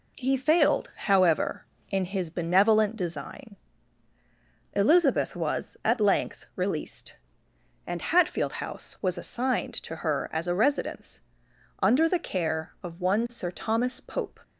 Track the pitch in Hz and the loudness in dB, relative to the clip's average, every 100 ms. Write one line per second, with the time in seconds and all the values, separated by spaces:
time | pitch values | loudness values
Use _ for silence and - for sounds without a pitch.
0 | _ - 254 262 - 349 294 - - - | _ -6 -2 0 2 4 4 2 -2 -10
1 | - 196 180 151 - - _ _ _ 196 | 2 4 4 4 -2 -4 _ _ _ -2
2 | 180 196 165 175 165 180 208 214 214 - | 0 -2 -2 -4 2 4 6 4 2 -2
3 | 175 160 - - - - _ _ _ _ | -4 -4 -8 -12 -16 -18 _ _ _ _
4 | _ _ _ _ _ _ _ - 208 349 | _ _ _ _ _ _ _ 0 4 6
5 | 330 196 131 175 151 135 - - 202 233 | 4 0 -4 -4 -2 -2 -6 -4 -2 2
6 | 208 160 127 - - - 190 156 - - | 2 2 -2 -12 -14 -4 -2 -2 -4 -6
7 | - - _ _ _ _ _ _ - 175 | -6 -14 _ _ _ _ _ _ -8 -6
8 | - 359 - - 143 - - - - - | 2 2 2 -2 -4 -4 -8 -8 -12 -4
9 | 190 175 - - 262 202 - - - 165 | -2 -2 -2 -2 0 0 -2 -10 -8 -4
10 | 165 143 - 165 175 180 262 285 - - | -2 -2 -2 -4 -2 2 2 2 -6 -8
11 | - - _ _ _ _ _ _ 196 262 | -12 -12 _ _ _ _ _ _ 2 4
12 | 320 349 - 185 165 160 160 _ 175 170 | 2 0 -2 -2 -2 -2 -6 _ -10 -2
13 | 185 214 240 - 214 - - 226 247 - | 0 0 0 -4 -6 -4 -2 0 0 -4
14 | - - - - _ | -4 -4 -4 -12 _